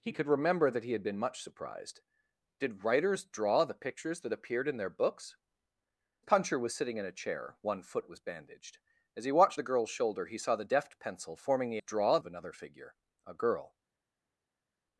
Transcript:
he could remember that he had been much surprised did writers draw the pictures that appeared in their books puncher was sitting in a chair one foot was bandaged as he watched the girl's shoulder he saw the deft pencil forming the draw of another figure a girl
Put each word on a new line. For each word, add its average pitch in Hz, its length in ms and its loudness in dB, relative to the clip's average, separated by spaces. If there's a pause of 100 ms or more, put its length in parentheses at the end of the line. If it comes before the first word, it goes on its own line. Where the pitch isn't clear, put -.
he 156 100 -6
could 143 160 -2
remember 147 440 4
that 117 120 -2
he 120 100 -2
had 104 100 -2
been 101 160 -2
much 123 240 -2
surprised - 580 -12 (560)
did 110 260 -4
writers 139 400 4
draw 107 420 4
the 123 100 -8
pictures - 460 -6
that 110 120 -4
appeared 123 340 -2
in 143 100 -4
their 95 120 -4
books - 480 -2 (840)
puncher 180 380 4
was 117 160 -2
sitting 120 220 -4
in 101 80 -4
a 90 80 -6
chair 73 480 -6
one 101 220 -2
foot - 260 -6
was 85 100 -16
bandaged - 600 -12 (360)
as 110 80 -10
he 135 80 0
watched 170 300 6
the 135 120 -6
girl's 123 220 2
shoulder 98 380 -2
he 107 100 -10
saw 120 180 0
the 104 80 -8
deft - 340 0
pencil 87 380 -10
forming 131 320 0
the 110 140 -4
draw 110 420 2
of - 80 -2
another 87 280 -12
figure 67 420 -16 (300)
a 90 80 -14
girl 92 420 -2 (1200)